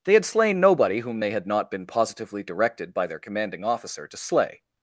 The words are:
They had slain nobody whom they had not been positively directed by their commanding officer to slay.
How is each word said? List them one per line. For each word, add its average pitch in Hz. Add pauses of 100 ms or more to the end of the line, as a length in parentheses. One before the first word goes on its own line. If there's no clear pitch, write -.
They 190
had 208
slain 214
nobody 139
whom 117
they 104
had 101
not 104
been 95
positively 107
directed 92
by 92
their 80
commanding 101
officer 110
to -
slay. - (220)